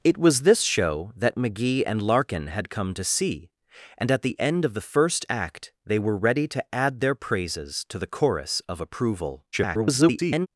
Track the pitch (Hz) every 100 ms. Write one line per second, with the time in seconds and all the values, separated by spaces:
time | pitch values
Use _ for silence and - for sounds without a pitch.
0 | 165 170 165 127 151 226 - - 87 76
1 | 95 117 117 - 123 98 123 131 - 110
2 | 101 120 139 87 73 87 92 - 95 92
3 | 92 - 190 82 87 _ _ - - -
4 | 123 131 131 - 139 175 156 104 - 147
5 | 165 - - 120 85 - - _ - 107
6 | 104 104 113 131 151 135 - 120 135 127
7 | 135 139 - 104 87 80 73 - - 98
8 | 92 - 147 82 67 - - 85 82 -
9 | 120 95 78 67 _ - 95 87 113 131
10 | 165 - 175 156 185